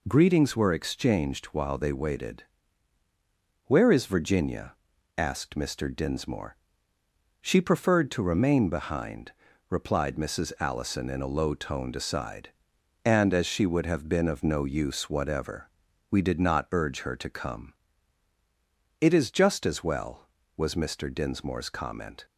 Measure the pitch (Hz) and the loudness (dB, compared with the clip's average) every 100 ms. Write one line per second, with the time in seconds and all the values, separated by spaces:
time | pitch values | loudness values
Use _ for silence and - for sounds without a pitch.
0 | - 127 180 175 143 113 101 80 - - | 2 4 6 6 4 4 2 2 -4 0
1 | 127 98 71 67 - 78 71 67 76 67 | 2 2 0 -4 -6 -4 -2 -2 -2 -2
2 | 76 65 60 - - _ _ _ _ _ | -4 -4 -8 -12 -20 _ _ _ _ _
3 | _ _ _ _ _ _ _ 139 247 151 | _ _ _ _ _ _ _ 6 8 6
4 | - 95 76 95 69 57 58 _ _ _ | 4 -2 2 2 2 -4 -12 _ _ _
5 | _ - 78 67 - 73 71 - 71 64 | _ -2 -2 -2 -8 -6 -6 -4 -6 -2
6 | 78 65 - 52 52 _ _ _ _ _ | -4 -4 -6 -10 -12 _ _ _ _ _
7 | _ _ _ _ - 185 180 175 - 180 | _ _ _ _ 2 2 4 0 4 2
8 | 139 - 92 85 135 143 95 80 - 73 | 2 -2 0 2 4 4 4 0 -4 -6
9 | 55 53 57 _ _ _ _ 90 - 95 | -6 -12 -16 _ _ _ _ -6 0 0
10 | 71 67 76 - 76 - 73 62 62 67 | 0 -2 -4 -4 -6 -4 -4 -4 -6 -6
11 | 64 67 67 71 78 71 - 69 64 71 | -6 -4 -4 -2 -2 -2 -6 -6 -6 -8
12 | - 73 55 50 - _ _ _ _ _ | -6 -6 -6 -12 -20 _ _ _ _ _
13 | 117 110 101 90 85 - 98 85 80 80 | 2 4 4 2 0 0 2 2 0 -4
14 | 78 85 85 73 80 76 69 73 71 - | -2 0 0 0 0 0 0 -2 -2 -4
15 | - 73 71 71 65 - - _ _ _ | -4 -4 -2 -4 -6 -14 -16 _ _ _
16 | _ 101 90 82 90 78 - 90 78 65 | _ 2 2 2 2 2 0 -2 -2 -4
17 | 65 64 - - 67 57 69 _ _ _ | -8 -8 -10 -8 -10 -10 -14 _ _ _
18 | _ _ _ _ _ _ _ _ _ _ | _ _ _ _ _ _ _ _ _ _
19 | 160 170 120 - 196 - 92 76 85 69 | 4 4 2 4 2 4 -2 -2 -2 -2
20 | 53 62 _ _ _ - 78 82 78 - | -6 -14 _ _ _ -2 -2 0 -4 -4
21 | 73 67 73 65 67 62 - - 64 55 | -6 -4 -4 -4 -6 -8 -10 -10 -10 -10
22 | 53 - - | -14 -16 -20